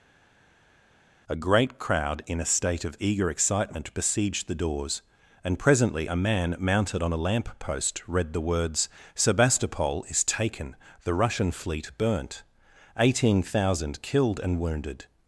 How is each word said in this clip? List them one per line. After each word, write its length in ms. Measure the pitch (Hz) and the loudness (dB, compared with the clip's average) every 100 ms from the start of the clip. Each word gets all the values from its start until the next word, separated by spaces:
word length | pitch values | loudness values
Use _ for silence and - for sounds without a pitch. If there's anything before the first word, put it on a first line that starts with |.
| _ _ _ _ _ _ _ _ _ _ _ _ - | _ _ _ _ _ _ _ _ _ _ _ _ -8
A 80 | 80 | -4
great 440 | 85 104 131 - | 4 4 4 -4
crowd 420 | - 87 73 76 - | 0 0 0 -4 -4
in 120 | 85 | -4
a 60 | 80 | 0
state 380 | - 90 87 | 0 0 -2
of 120 | 85 - | -4 -2
eager 300 | 101 101 90 | 0 2 0
excitement 640 | 73 - 101 101 87 - | 0 0 0 -2 -6 -8
besieged 520 | - - - 104 92 - | -4 -2 0 -2 -2 -6
the 80 | |
doors, 480 | 87 85 71 71 - _ _ _ _ | -2 -2 -2 -4 -8 _ _ _ _
and 140 | 90 90 | -4 0
presently 500 | - 135 113 78 80 | 4 4 4 0 -2
a 100 | 87 | 0
man 380 | 101 104 87 87 | 2 2 0 0
mounted 440 | 92 101 98 90 | 2 2 2 -2
on 120 | 85 | -2
a 100 | 82 | -2
lamp 340 | 87 113 - - | 0 -2 -4 -10
post 480 | - 69 - - - | -6 -4 -4 -6 -2
read 280 | 87 80 | -2 0
the 80 | 85 | -2
words, 480 | 80 85 82 78 - - - | 0 0 0 -2 -6 -8 -16
"Sebastopol 920 | - - 101 127 - - - 73 76 - | 0 2 4 4 4 -2 -2 -2 -2 -4
is 120 | - | -2
taken! 540 | - - 110 - 69 - - - | -2 -2 -4 -4 -12 -12 -20 -10
The 100 | - | -2
Russian 360 | 87 113 - 95 | 2 2 2 0
fleet 420 | - - 78 - - | 0 -4 -4 -6 -2
burnt! 480 | 110 95 65 - - _ _ - - - | 0 0 -4 -14 -18 _ _ -20 -16 2
Eighteen 440 | 123 123 120 98 | 2 4 4 4
thousand 600 | 85 110 95 82 78 71 | 2 0 2 0 -2 -6
killed 360 | - 139 127 95 | -2 2 2 0
and 220 | 92 87 | -2 0
wounded. 460 | 85 78 73 64 - _ | 0 -2 -6 -10 -16 _